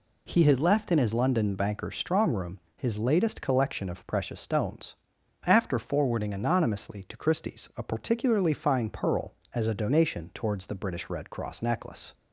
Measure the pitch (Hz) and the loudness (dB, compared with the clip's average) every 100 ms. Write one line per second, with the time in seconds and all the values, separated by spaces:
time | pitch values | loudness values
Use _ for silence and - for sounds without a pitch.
0 | _ _ - 170 147 131 165 214 - - | _ _ -2 4 6 6 4 2 2 2
1 | 113 113 131 117 104 98 101 104 98 - | 4 2 2 2 0 0 -2 -2 -6 -6
2 | - 185 214 107 87 98 _ _ 127 107 | 0 0 2 0 -4 -8 _ _ -4 0
3 | 117 160 214 - - 131 139 - 95 87 | 2 2 2 -2 0 2 2 -2 -6 -6
4 | - 104 - - - 156 98 - - - | -2 -2 -2 -8 -2 0 0 -6 -12 -14
5 | _ _ _ _ - 214 - 120 - 143 | _ _ _ _ 2 2 4 -4 0 0
6 | 135 113 104 101 120 180 139 104 - 101 | 2 0 -2 -2 0 2 2 0 -4 -10
7 | - - - 160 - - - - - 113 | -12 -2 0 0 -2 -8 -10 -10 -6 -6
8 | - 233 254 214 175 147 151 131 110 - | -2 0 2 2 2 2 2 2 0 -2
9 | 180 107 - _ - 120 110 101 104 151 | 0 0 -2 _ -8 -2 -2 0 2 2
10 | 160 - 82 - 110 101 - 95 98 85 | 2 -2 -10 -4 -2 -2 -4 -4 -4 -4
11 | - 85 - - - - 117 117 - - | -4 -6 -6 -8 -8 -4 -2 -2 -4 -10
12 | - - _ | -10 -14 _